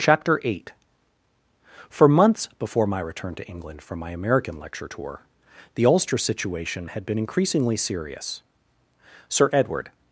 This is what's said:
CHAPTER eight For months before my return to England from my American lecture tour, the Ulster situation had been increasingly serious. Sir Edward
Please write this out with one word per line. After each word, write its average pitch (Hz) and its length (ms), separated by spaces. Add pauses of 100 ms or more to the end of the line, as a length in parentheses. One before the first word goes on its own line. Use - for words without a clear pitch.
CHAPTER 156 420
eight 104 280 (1160)
For - 200
months 185 500
before 110 300
my 98 120
return 85 360
to - 120
England 80 360
from 87 160
my 82 100
American 90 480
lecture 76 300
tour, 71 400 (480)
the 117 100
Ulster 139 320
situation 90 720
had 98 180
been 104 140
increasingly 123 580
serious. 78 680 (840)
Sir - 240
Edward 120 380 (220)